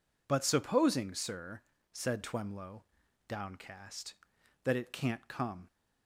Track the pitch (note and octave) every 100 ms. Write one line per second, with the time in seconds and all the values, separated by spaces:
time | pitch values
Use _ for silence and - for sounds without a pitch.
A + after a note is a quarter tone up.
0 | _ _ - C#3 - D3 - B3+ D#4 D#3
1 | G2 F2+ - F#2+ E2+ A2 _ _ _ -
2 | B2+ A2+ - A2+ G2+ G2 F#2 G#2+ _ _
3 | _ _ - G#2+ G2 F#2 - F#2+ G2 -
4 | - - - _ _ _ - B2 A#2+ -
5 | C3+ A2+ _ - A#2+ F#2+ F#2 _ _ _